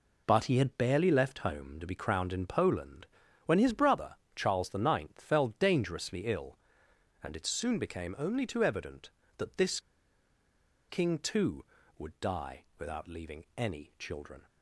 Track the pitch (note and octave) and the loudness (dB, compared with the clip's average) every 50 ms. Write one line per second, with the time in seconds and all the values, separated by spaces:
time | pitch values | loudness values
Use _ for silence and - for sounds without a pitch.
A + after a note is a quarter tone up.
0 | _ _ _ _ _ - G#2+ A2 - - B2+ B2 C3+ C3 - - B2 B2 C3+ D3 | _ _ _ _ _ 6 6 6 6 4 4 4 4 2 2 0 2 2 4 4
1 | F3 F#3 D#3 B2+ C3 - - - - F#2+ D2+ D2 C#2 C2+ C#2+ D#2 E2+ F2 F#2+ - | 4 6 6 4 4 2 -2 -4 -4 -2 -2 -2 -10 -12 -10 -10 -8 -8 -8 -4
2 | - - G2+ F#2 F#2 F#2 F#2 F#2 F#2 - - - F3+ F#3+ C3+ E2+ C#2 C#2 C#2 - | 0 0 0 0 0 -2 -2 -4 -4 -2 0 2 2 2 2 0 -4 -10 -16 -20
3 | - - _ - _ _ _ _ _ - D#3+ F#3 A#3+ C4 A3 - C#4 D4 A#3+ - | -20 -20 _ -20 _ _ _ _ _ 2 4 4 4 4 4 4 4 4 4 2
4 | C#2 - - _ _ _ _ - - A2 G2 F#2 F2+ - - G2 G#2+ D3+ D3+ F2+ | -2 -14 -16 _ _ _ _ -2 0 2 2 2 0 -2 -2 0 2 2 2 0
5 | D2+ - - - - - D#3+ D3+ C#3 A#2 G#2+ _ F#3+ G3 F#3 C#3+ G#2 D#2 E2 D#2 | -2 -8 -16 -20 -2 0 2 2 2 0 0 _ 4 4 4 4 2 0 -4 -6
6 | - - - F2+ G2 A#2 G#2+ D#2+ C#2 C#2 - _ _ _ _ _ _ _ _ _ | -6 -6 -6 -4 -2 -2 -2 -2 -4 -10 -16 _ _ _ _ _ _ _ _ _
7 | _ _ _ _ - D2 D#2 E2 - - - - - B3 A#3+ E3+ G#2+ - - F#2 | _ _ _ _ -12 -10 -10 -8 -6 -6 -4 -2 0 0 0 0 -2 -4 -4 -6
8 | F2 F2 G2 C3 D3 F#3 A#3 C4+ C4 - - A#3 A3 E3 G#2+ F#2 - C#2+ C2+ C2+ | -4 -4 -4 -4 -4 -2 0 -2 -2 -2 0 2 2 2 2 -2 -6 -8 -14 -14
9 | - - _ _ _ _ _ - - - _ - F#3 F#3 - - _ _ _ _ | -20 -20 _ _ _ _ _ -8 -8 -8 _ 0 0 0 0 -6 _ _ _ _
10 | _ _ _ _ _ _ _ _ _ _ _ _ _ _ _ _ _ _ - - | _ _ _ _ _ _ _ _ _ _ _ _ _ _ _ _ _ _ -2 0
11 | F3 F3 E3+ D3 - - - G#3+ F#3+ B2 D2+ C2+ - _ _ _ _ _ _ - | 2 2 2 0 -2 -2 0 2 2 2 0 -4 -14 _ _ _ _ _ _ -12
12 | D#2 D#2 - _ - G2+ F#2 E2 D2 C2+ C2 C2+ _ _ _ - D2+ D#2 D#2 D#2 | -12 -12 -8 _ -2 -2 -2 -2 -4 -8 -10 -14 _ _ _ -10 -8 -8 -8 -8
13 | D2+ E2+ E2 E2+ E2 D#2 D2+ D2+ - _ _ - A#2+ G#2+ E2 D2 D2+ _ _ _ | -8 -8 -10 -10 -10 -10 -12 -14 -14 _ _ -6 -4 -4 -4 -8 -12 _ _ _
14 | - - E2+ D2+ D2 - C2+ C#2 - _ _ _ | -10 -8 -8 -10 -10 -14 -16 -18 -20 _ _ _